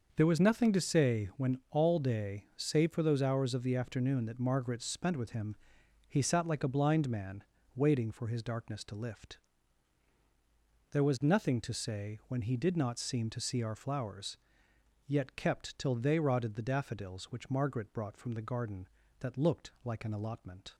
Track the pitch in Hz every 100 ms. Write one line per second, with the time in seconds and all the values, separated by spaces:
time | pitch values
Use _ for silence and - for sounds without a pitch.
0 | _ - 156 160 196 226 233 190 - 170
1 | 131 113 101 - 127 127 _ 151 165 170
2 | 131 113 101 101 - - - 151 160 -
3 | 156 143 135 135 131 127 127 127 123 131
4 | 127 135 113 117 123 135 123 120 - -
5 | 175 151 113 113 107 104 - - _ _
6 | _ 147 131 170 165 156 139 135 143 160
7 | 143 110 95 98 - _ _ 123 147 143
8 | 110 - 113 117 113 117 - 107 - 104
9 | 120 98 - - _ _ _ _ _ _
10 | _ _ _ _ _ _ _ _ _ 143
11 | 143 131 143 208 - 120 - 110 - 107
12 | 101 107 - 127 107 123 165 170 123 117
13 | - 123 110 120 - 127 113 110 131 139
14 | 110 95 - - _ _ _ _ _ _
15 | - 143 131 - - 143 - - 143 120
16 | 131 160 147 123 117 104 113 135 - 104
17 | 98 92 - 120 - 131 143 123 101 -
18 | 104 - 120 113 110 123 117 98 95 _
19 | _ _ 127 131 160 135 - _ 120 110
20 | 110 104 110 117 92 90 -